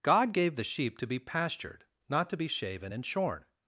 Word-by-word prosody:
God 230 0 +7
gave 175 -4 +4
the 115 - -2
sheep 115 -1 -1
to 125 - -4
be 125 +1 -1
pastured, 165 +6 -3 0.2
not 150 +5 +3
to 195 - -2
be 160 -1 -1
shaven 95 -7 -3
and 125 +4 -6
shorn. 190 +5 -1
150 Hz, 210 wpm, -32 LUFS, 120-175 Hz, 0.2 s, God